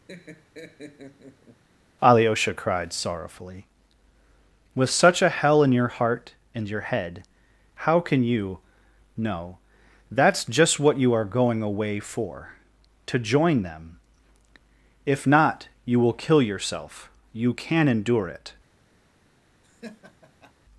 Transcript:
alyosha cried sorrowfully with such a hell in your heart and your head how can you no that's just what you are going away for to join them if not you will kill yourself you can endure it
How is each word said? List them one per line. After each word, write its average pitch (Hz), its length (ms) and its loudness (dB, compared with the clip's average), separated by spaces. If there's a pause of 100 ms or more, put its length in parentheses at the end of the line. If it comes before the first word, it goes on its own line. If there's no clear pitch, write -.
(2000)
alyosha 113 520 4
cried 87 380 -4
sorrowfully 92 720 -10 (1080)
with 127 160 0
such - 320 4
a 180 60 4
hell 151 340 4
in 135 100 4
your 123 160 2
heart 117 440 -4 (220)
and 110 140 -8
your 104 120 -6
head 90 440 -6 (500)
how 165 260 0
can 135 240 0
you 101 360 -2 (560)
no 92 420 -6 (520)
that's 156 340 2
just 143 360 0
what 143 180 2
you 127 140 4
are 113 120 0
going 113 380 0
away 104 380 -4
for 92 560 -10 (500)
to 135 120 -4
join 135 440 2
them 82 360 -14 (1080)
if 139 200 -2
not 143 420 2 (160)
you 120 160 2
will 120 120 4
kill 156 280 2
yourself - 680 -6 (220)
you 120 220 -2
can 160 340 0
endure 110 400 0
it - 260 -16 (2250)